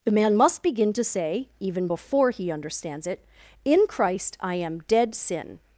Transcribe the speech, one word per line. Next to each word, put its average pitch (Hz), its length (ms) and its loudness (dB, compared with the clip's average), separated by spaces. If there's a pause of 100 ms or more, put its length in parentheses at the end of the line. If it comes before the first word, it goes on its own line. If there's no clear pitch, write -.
The 226 80 0
man 208 240 4
must 262 280 4
begin 214 300 2
to 165 100 -2
say, 180 460 -4 (100)
even 185 280 -4
before 247 460 0
he 180 200 -6
understands 156 540 -10
it, - 200 -8 (400)
"In 359 220 6
Christ 196 540 -2
I 180 140 -4
am 165 320 -4
dead 226 280 2
sin." 147 440 -8 (180)